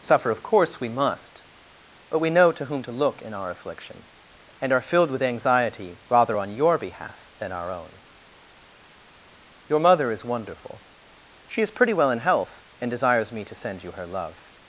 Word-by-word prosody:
Suffer - - +3
of - - -5
course 210 -7 +2
we 125 - -5
must, 135 +5 -3 0.7
but 160 - 0
we 160 0 +1
know 175 +1 +7
to 155 -3 -8
whom 140 -1 -5
to 120 - -11
look 140 +5 -1
in 110 - -12
our 95 -3 -6
affliction, 90 - -14 0.6
and 135 0 0
are 130 - +4
filled 175 -1 +2
with 130 0 -3
anxiety 120 -7 0
rather 120 -3 +4
on 100 -1 -3
your 155 +9 +3
behalf 90 - -13
than - - -8
our 85 0 -7
own. 90 -4 -11 1.8
Your 150 0 +2
mother 175 -7 +5
is 110 - -6
wonderful. 120 -3 -8 0.6
She 225 - -3
is 210 - +1
pretty 230 +1 +3
well 140 -8 +3
in 120 -2 -1
health, - - 0 0.2
and 120 0 -4
desires 120 -2 +1
me 110 -3 -8
to - - -15
send - - -9
you - - -12
her - - -11
love. - - -10
125 Hz, 185 wpm, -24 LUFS, 110-155 Hz, 1.8 s, know